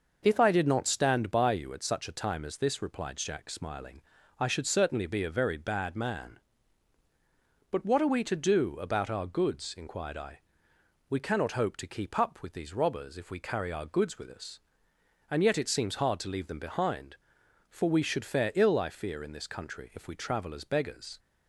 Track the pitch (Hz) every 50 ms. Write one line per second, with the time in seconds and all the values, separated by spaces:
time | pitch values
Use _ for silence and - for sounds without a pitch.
0 | _ _ _ _ - 208 208 - 240 214 180 175 160 143 135 131 - - - -
1 | 143 135 131 123 110 98 - 117 120 123 113 87 69 64 65 - - - 107 -
2 | - - - - - 107 90 80 76 73 - - 135 139 - - 104 87 - -
3 | 85 67 67 - - - 76 76 _ - - - 90 80 71 67 65 64 67 71
4 | _ _ _ _ _ _ _ - 127 123 - - 131 - - 190 196 170 139 117
5 | 92 82 101 104 92 82 82 117 131 107 82 76 80 - 107 101 92 87 87 107
6 | 113 123 107 76 62 62 57 - _ _ _ _ _ _ _ _ _ _ _ _
7 | _ _ _ _ _ _ _ _ _ _ _ _ _ _ - 185 - 190 240 285
8 | 311 294 262 247 220 - 190 160 139 185 208 185 131 87 71 73 92 92 113 104
9 | 101 107 113 101 90 90 - 156 185 156 90 - - - - 85 82 - - 92
10 | 80 76 73 73 71 71 69 - _ _ _ _ _ _ _ _ _ _ _ _
11 | _ _ 135 135 - - 214 214 151 113 - 123 117 95 - - - - - -
12 | 101 - - - 233 - - - - 87 - 90 78 76 87 113 151 170 131 73
13 | 69 69 65 87 90 - 95 85 - - - 110 92 87 82 78 76 78 - 175
14 | 214 175 - - 69 64 65 - - - - - _ _ _ _ _ _ _ _
15 | _ _ _ _ _ _ 147 151 185 226 208 160 - - - - 120 101 - -
16 | 139 131 107 90 - 98 95 95 87 - 85 76 82 80 - - 185 180 113 69
17 | 69 69 - _ _ _ _ _ _ _ _ _ _ _ - - 180 170 160 160
18 | 147 - - 135 - - - 139 117 107 - 175 214 220 170 117 87 85 - -
19 | - 98 78 73 73 73 76 73 - - - - 82 76 - - 64 - - -
20 | - - 82 - - - 127 113 87 80 76 73 - _ 139 151 143 - - -
21 | - - - - _ _ _ _ _